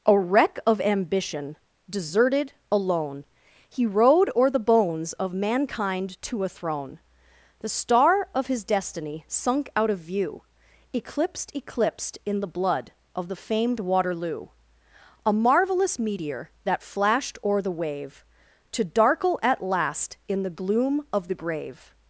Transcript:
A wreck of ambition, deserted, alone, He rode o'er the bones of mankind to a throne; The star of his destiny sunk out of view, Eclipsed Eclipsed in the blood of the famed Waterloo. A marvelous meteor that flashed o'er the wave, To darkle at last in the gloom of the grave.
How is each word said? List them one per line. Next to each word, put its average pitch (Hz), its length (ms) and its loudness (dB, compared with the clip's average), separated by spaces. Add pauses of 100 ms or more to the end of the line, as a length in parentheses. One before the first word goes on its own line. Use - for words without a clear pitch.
A 202 100 8
wreck 202 480 2
of 214 160 2
ambition, 180 760 -2 (300)
deserted, 220 640 0 (180)
alone, 165 520 0 (460)
He 247 160 0
rode 240 500 6
o'er 254 140 4
the 233 180 0
bones 170 460 2
of 190 180 -4
mankind 196 920 -2
to 208 200 -4
a 185 60 -2
throne; 151 480 -6 (640)
The 208 100 -8
star 320 640 4
of 269 140 -2
his 247 160 -2
destiny 160 640 -4
sunk 269 480 -2
out 220 160 2
of 196 80 -2
view, 175 420 -4 (540)
Eclipsed - 600 -4
Eclipsed - 720 -4
in 202 160 -2
the 190 140 -6
blood 175 380 -2 (220)
of 180 140 -6
the 180 80 -6
famed 226 440 -2
Waterloo. 180 680 -2 (800)
A 214 80 2
marvelous 359 640 2
meteor 170 500 -6 (160)
that 185 180 -2
flashed 214 640 -2
o'er 202 160 2
the 190 100 -4
wave, 147 540 -8 (480)
To 220 140 -2
darkle 277 560 4
at 262 200 0
last 175 540 -4 (120)
in 196 160 -2
the 180 120 -6
gloom 240 460 0 (100)
of 180 160 -2
the 180 80 -2
grave. 151 560 -8 (160)